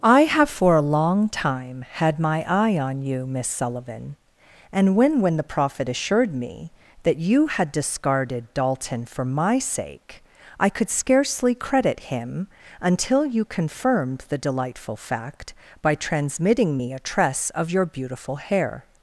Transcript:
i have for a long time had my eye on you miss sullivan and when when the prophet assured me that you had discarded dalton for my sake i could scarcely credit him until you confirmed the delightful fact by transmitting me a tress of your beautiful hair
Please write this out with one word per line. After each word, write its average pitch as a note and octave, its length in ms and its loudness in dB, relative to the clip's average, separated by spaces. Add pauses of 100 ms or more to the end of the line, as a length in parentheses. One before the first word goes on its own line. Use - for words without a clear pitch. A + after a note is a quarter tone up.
i A#3+ 180 8
have D4+ 280 4
for F3 280 4
a D3+ 40 6
long D#3+ 480 2
time B2+ 600 -4
had D#3+ 280 0
my D#3+ 280 0
eye G3+ 280 2
on C3+ 260 -2
you C3 260 -4
miss C3 200 -4
sullivan B2 680 -6 (560)
and F#3+ 240 4
when C4+ 260 4
when E3+ 160 2
the D3+ 60 -2
prophet C#3 440 -2
assured G3 460 0
me B2+ 380 -8 (320)
that - 140 2
you G#3+ 280 4
had F3+ 260 -2
discarded C3 840 -2
dalton C3 500 -2
for - 180 -8
my D#3 360 0
sake - 640 -8 (360)
i G3 100 4
could - 200 -2
scarcely C4 640 2
credit A#3+ 460 0
him C3 480 -6 (340)
until B3 460 2
you A3+ 180 0
confirmed D#3+ 840 -2
the C#3+ 100 -2
delightful C3 560 -4
fact - 580 -8 (300)
by D#3 100 4
transmitting D#3+ 840 0
me B2+ 180 -4
a C3 80 -10
tress - 480 -2
of E3 200 -4
your F#3 160 2
beautiful C3 520 -8
hair C#3 480 -2 (180)